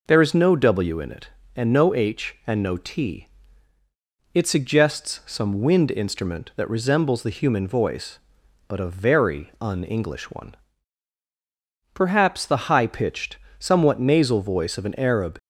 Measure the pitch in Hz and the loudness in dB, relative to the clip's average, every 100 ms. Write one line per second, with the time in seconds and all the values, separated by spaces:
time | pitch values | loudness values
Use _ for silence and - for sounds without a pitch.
0 | - 160 151 170 180 165 123 95 87 82 | 4 4 4 4 4 4 4 2 -2 -4
1 | 69 - - - - - 117 131 175 127 | -8 -12 -18 -20 -16 -4 0 4 4 2
2 | 107 110 - - - 107 98 90 - - | -2 -4 -12 -12 -4 -2 -2 -4 -6 -6
3 | 120 71 - _ _ _ _ _ _ _ | -6 -8 -16 _ _ _ _ _ _ _
4 | _ _ _ 175 170 160 127 147 151 - | _ _ _ -2 0 -2 2 4 4 2
5 | - - - - 104 98 131 185 147 107 | -12 -14 -12 -6 -4 0 2 4 2 0
6 | 101 - 95 82 - - 90 113 120 147 | -4 -4 -6 -6 -10 -8 -4 -2 0 0
7 | 151 120 117 - 143 107 95 123 98 60 | 0 -2 -4 -2 0 0 -2 0 0 -2
8 | - - _ _ _ _ _ 98 90 90 | -12 -18 _ _ _ _ _ -6 -6 -2
9 | 110 156 104 73 78 _ 110 92 82 113 | 2 4 2 -2 -12 _ -6 -4 -4 -4
10 | 95 69 - - - - _ _ _ _ | -4 -8 -12 -14 -16 -20 _ _ _ _
11 | _ _ _ _ _ _ _ _ _ - | _ _ _ _ _ _ _ _ _ -2
12 | 185 208 190 - - 135 - 143 113 - | 2 4 2 0 -2 -2 2 2 2 -2
13 | 98 - - - - - - 180 151 120 | -4 -4 -12 -14 -20 -14 0 4 4 2
14 | 127 160 135 110 98 92 82 - 101 - | 2 4 4 0 0 -2 -2 -4 -6 -2
15 | 131 117 87 - | 0 0 -2 -8